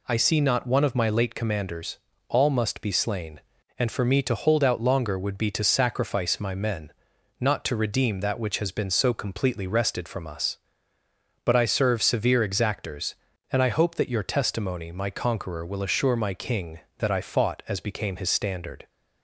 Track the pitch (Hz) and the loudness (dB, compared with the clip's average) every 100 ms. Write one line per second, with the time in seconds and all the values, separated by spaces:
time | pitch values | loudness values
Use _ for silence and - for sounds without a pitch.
0 | - 120 - 156 143 120 123 131 143 123 | 0 0 2 4 4 2 2 2 4 2
1 | 113 110 120 - 113 104 98 82 82 - | 2 2 0 0 0 0 -2 -6 -8 -12
2 | _ _ _ 120 147 131 113 - 104 - | _ _ _ 2 4 2 0 -2 -2 -2
3 | - 98 80 76 _ _ _ _ 120 - | -2 -4 -6 -12 _ _ _ _ -2 2
4 | 123 135 - 117 - 156 135 123 120 135 | 2 2 2 0 4 4 4 2 2 2
5 | 113 95 101 101 107 - 107 - 123 - | 2 -2 -2 -2 -2 0 0 2 0 0
6 | 117 101 90 - 101 95 107 85 76 _ | -2 -2 -2 -4 -4 -2 -2 -4 -8 _
7 | _ _ _ _ 131 143 - 110 107 117 | _ _ _ _ 0 0 -2 -2 0 2
8 | 127 95 101 107 110 - 101 - 98 - | 0 0 -2 -2 -4 -2 -4 -2 -2 0
9 | 127 117 101 - 131 107 92 110 117 - | 0 0 -6 0 0 0 -2 0 0 -4
10 | 87 87 80 73 - - _ _ _ _ | -6 -8 -8 -6 -6 -6 _ _ _ _
11 | _ _ _ _ - 120 120 - 131 120 | _ _ _ _ 2 4 2 2 2 4
12 | - 113 117 127 104 98 110 101 82 73 | 0 2 2 2 2 2 0 0 -8 -8
13 | - - _ _ _ 135 127 104 170 - | -8 -10 _ _ _ 2 2 2 0 0
14 | 143 117 - 143 127 - 101 87 82 87 | 0 0 0 -2 -2 -2 -4 -4 -6 -4
15 | 101 - 123 113 - 85 85 98 95 - | -4 -2 -2 -2 -4 -6 -4 -4 -2 0
16 | 135 120 104 95 - 113 85 80 _ _ | 2 2 0 -2 -4 -4 -4 -12 _ _
17 | 107 95 - 135 104 80 - 101 107 - | 0 0 0 0 0 -2 -6 -4 -4 -4
18 | 104 90 92 - 101 92 78 67 - _ | -6 -4 -2 -2 -2 -4 -8 -12 -16 _
19 | _ _ | _ _